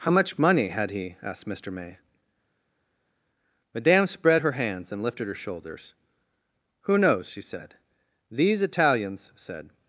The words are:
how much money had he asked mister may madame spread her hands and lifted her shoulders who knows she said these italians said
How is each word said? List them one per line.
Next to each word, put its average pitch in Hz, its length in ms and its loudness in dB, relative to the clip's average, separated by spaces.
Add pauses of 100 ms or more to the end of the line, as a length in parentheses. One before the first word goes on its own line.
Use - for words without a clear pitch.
how 165 100 0
much 185 300 2
money 151 300 4
had 98 220 -4
he 92 300 -6
asked 98 240 -10
mister 101 260 -10
may 87 260 -12 (1800)
madame 175 340 4
spread 160 340 2
her 147 140 -2
hands 104 380 -6
and 101 120 -6
lifted 120 240 -4
her 95 100 -8
shoulders 80 560 -12 (880)
who 202 160 2
knows 135 320 2
she 101 120 -14
said - 340 -14 (560)
these 196 320 2
italians 120 720 0
said 80 340 -14 (180)